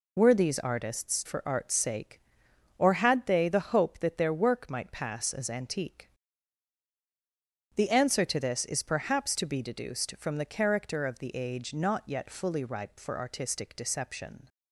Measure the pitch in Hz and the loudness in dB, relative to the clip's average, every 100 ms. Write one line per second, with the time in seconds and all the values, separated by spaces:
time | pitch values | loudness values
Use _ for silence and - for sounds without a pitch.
0 | _ - 233 220 170 135 127 120 110 - | _ 6 8 8 4 2 -2 -2 -4 -8
1 | - - - - - 135 - - - 110 | -4 -6 -4 -6 -2 -2 0 -2 0 -4
2 | - - _ _ _ _ _ - 180 185 | -8 -18 _ _ _ _ _ 4 4 6
3 | 233 254 - 180 170 196 - 226 165 - | 4 4 4 2 4 2 4 4 4 0
4 | 170 - 160 160 226 240 - 127 - - | -4 2 0 4 2 2 -2 -6 -6 -6
5 | 123 110 - 135 123 120 127 - 170 - | -6 -4 -4 -4 -6 -6 -6 -6 -6 -10
6 | - _ _ _ _ _ _ _ _ _ | -20 _ _ _ _ _ _ _ _ _
7 | _ _ _ _ _ _ _ - 208 233 | _ _ _ _ _ _ _ -2 2 4
8 | 277 - 170 151 131 123 - 147 - 156 | 4 2 0 0 -2 -2 -4 -6 -2 -4
9 | - 277 - - 156 139 127 - - 123 | 0 -2 0 -4 -2 -4 -4 -8 -8 -6
10 | - - 165 147 147 - 208 208 - 156 | -6 -6 -4 -4 -4 0 2 2 -2 -4
11 | 139 120 127 127 123 123 123 151 180 214 | -4 -4 -8 -4 -4 -4 -6 -2 0 -2
12 | - 135 - - 185 156 123 110 101 - | -4 -6 -6 -4 -2 -2 -4 -6 -8 -10
13 | - - 127 - 135 - 127 - 165 - | -8 -6 -6 -6 -6 -6 -8 -8 -6 -4
14 | 127 - - - - _ _ | -6 -8 -12 -14 -20 _ _